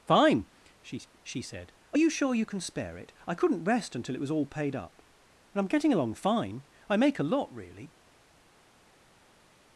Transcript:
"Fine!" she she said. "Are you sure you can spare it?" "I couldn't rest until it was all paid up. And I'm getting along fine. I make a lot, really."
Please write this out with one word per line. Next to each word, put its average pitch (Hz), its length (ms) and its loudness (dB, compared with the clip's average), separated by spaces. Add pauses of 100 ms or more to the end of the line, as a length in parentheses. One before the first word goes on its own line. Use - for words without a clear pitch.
"Fine!" 185 420 6 (340)
she - 220 -12 (180)
she - 220 -10
said. - 300 -14 (200)
"Are 285 60 2
you 320 120 6
sure 269 280 0
you 220 100 2
can 196 140 -8
spare 90 380 -8
it?" - 160 -16 (120)
"I 175 80 -4
couldn't 190 300 2
rest 226 320 0
until 127 180 -6
it - 80 -6
was 139 80 -4
all 151 160 0
paid 143 300 -4
up. 90 260 -10 (520)
And 202 60 0
I'm 196 80 0
getting 302 240 2
along 123 220 2
fine. 135 520 -2 (220)
I 202 100 2
make 277 200 4
a 143 60 -2
lot, 214 280 -2
really." 101 440 -16 (1800)